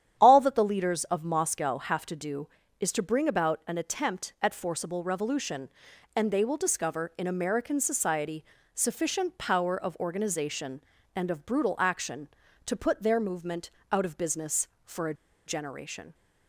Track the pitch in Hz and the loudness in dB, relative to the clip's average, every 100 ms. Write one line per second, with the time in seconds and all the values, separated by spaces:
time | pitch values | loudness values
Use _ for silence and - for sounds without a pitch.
0 | _ _ 233 277 262 254 208 202 180 170 | _ _ 10 10 8 2 2 2 0 0
1 | - 175 165 160 165 - 147 127 - 160 | -2 -2 0 0 0 -2 -2 -2 -2 -4
2 | - 156 151 143 151 _ _ _ 196 - | -4 -10 -6 -6 -8 _ _ _ -2 -2
3 | 175 247 311 180 160 156 - 170 160 - | 0 2 4 4 2 0 -2 -6 -4 -2
4 | 269 190 - _ 208 - 175 160 175 180 | -2 -2 -12 _ -2 -2 -4 -4 -4 -4
5 | 175 185 214 277 - 143 135 _ - - | -2 -2 0 -2 -2 -8 -10 _ -20 -20
6 | _ - 214 196 226 302 370 - 160 160 | _ 0 2 2 2 0 -2 0 -2 -2
7 | 165 - 180 185 175 226 240 285 - 294 | -6 -4 -4 -2 0 0 0 -2 -2 0
8 | 180 156 151 156 - - _ - 247 - | 0 0 -2 -8 -14 -20 _ -2 -2 0
9 | 320 - 370 - - 185 180 180 185 - | -2 0 -4 -4 0 2 2 -2 -4 -4
10 | 175 185 214 165 147 - 139 131 _ _ | -4 -2 -2 -2 -4 -4 -8 -10 _ _
11 | _ 190 180 156 - 262 240 170 185 175 | _ -4 -2 -4 -2 0 2 2 0 0
12 | - 135 147 _ _ _ - 233 311 - | -8 -8 -14 _ _ _ -6 -2 0 2
13 | 214 226 208 180 170 170 - _ _ 196 | 2 2 0 -4 -6 -6 -8 _ _ 0
14 | 185 151 165 160 156 - - _ - - | 0 -2 -4 -2 -2 -4 -4 _ -14 -6
15 | 160 156 _ _ - 156 147 135 160 - | -4 -6 _ _ -8 -6 -6 -10 -12 -14
16 | 160 - _ _ | -14 -20 _ _